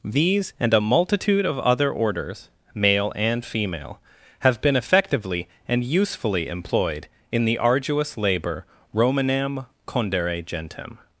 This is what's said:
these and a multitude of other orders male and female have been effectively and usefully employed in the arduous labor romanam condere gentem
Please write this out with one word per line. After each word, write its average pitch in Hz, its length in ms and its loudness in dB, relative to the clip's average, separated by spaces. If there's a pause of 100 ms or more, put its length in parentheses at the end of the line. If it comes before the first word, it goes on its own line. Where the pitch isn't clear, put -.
these 175 560 0
and 113 140 4
a 110 80 6
multitude 180 640 2
of 143 140 -2
other 127 320 2
orders 90 580 -4 (240)
male 101 420 4
and 113 300 0
female 87 540 -4 (400)
have 127 220 2
been 143 140 2
effectively 107 720 0 (200)
and 123 160 0
usefully 120 640 -2
employed 87 600 -2 (240)
in 117 140 0
the 113 140 0
arduous 139 580 0
labor 90 480 -2 (280)
romanam 135 760 0 (180)
condere 87 580 -2
gentem - 580 -10 (180)